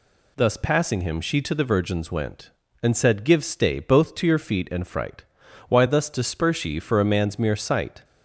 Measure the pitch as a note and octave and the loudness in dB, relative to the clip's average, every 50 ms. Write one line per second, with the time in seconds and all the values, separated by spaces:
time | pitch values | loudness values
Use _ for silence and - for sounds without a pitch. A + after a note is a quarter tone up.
0 | _ _ _ _ _ _ _ - B2 G#2+ - - - - D#3 E3 E3+ - A#2 F#2+ | _ _ _ _ _ _ _ 0 0 0 2 -2 -2 0 0 0 0 0 -2 -2
1 | F2 E2 D#2 D#2+ - - - D3 C3+ - D#3 D3 C#3+ B2 G#2+ F#2 F2 - F#2+ E2+ | -2 -2 -4 -4 -4 -2 -2 -2 -2 -2 -4 -4 0 0 0 0 0 -2 -4 -6
2 | D#2+ - F2+ D#2+ C#2+ A1+ G1+ - - - _ _ _ _ _ _ - A#2 A2+ - | -4 -4 -4 -4 -4 -6 -10 -16 -20 -20 _ _ _ _ _ _ -2 0 0 2
3 | - B2 A2 G2+ G#2 C#3+ E3+ D#3 C#3+ - - _ - E2+ C#2 C#2 - - C3 D3 | 2 2 2 2 2 2 2 2 2 -8 -2 _ 0 0 0 -4 0 4 4 4
4 | D#3+ - - - - E3 D#3+ D3+ - - A2 F#2 - - - F2+ F2 - - D2+ | 4 2 -4 -2 0 0 0 0 0 -2 -2 -2 -2 -4 -6 -6 -6 -6 -6 -6
5 | A1+ G1+ - - - _ _ _ _ - - - - - B2 B2 B2+ B2+ C#3+ D3+ | -6 -6 -12 -18 -20 _ _ _ _ -20 -20 -20 -4 2 4 4 4 4 2 0
6 | D3 - - B2+ A#2+ - - - E3+ E3 E3 - - D#2+ D2 D#2+ - - A#2 G#2 | 0 -2 -6 -6 -6 -6 -4 -2 -2 -2 -2 -2 -6 -6 -6 -6 -2 0 2 2
7 | G2+ G#2 G#2 G#2 G#2 G2+ G2 - A2+ A2 G#2+ - - - C#3+ A2 C#2+ - - - | 4 4 2 2 0 -2 -2 -2 0 0 0 -2 -2 -2 -2 -2 -2 -6 -10 -18
8 | - _ _ _ | -20 _ _ _